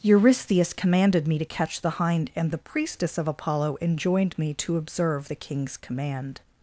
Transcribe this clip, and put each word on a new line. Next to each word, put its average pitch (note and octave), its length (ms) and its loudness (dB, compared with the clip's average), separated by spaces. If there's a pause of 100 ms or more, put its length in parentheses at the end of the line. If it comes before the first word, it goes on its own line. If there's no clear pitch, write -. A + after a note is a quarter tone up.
Eurystheus G#3 680 6
commanded F3+ 540 2
me D#3+ 100 0
to D3+ 80 -4
catch - 360 -6
the D#3+ 100 -2
hind E3+ 440 -2
and E3 140 -2
the D#3+ 80 -4
priestess - 600 -6
of D#3 100 -2
Apollo D3+ 540 -2
enjoined F3+ 560 0
me D#3 180 -4
to - 220 -4
observe D#3 520 -4
the D3 80 -8
King's C#3 420 -8
command." C3+ 640 -8 (220)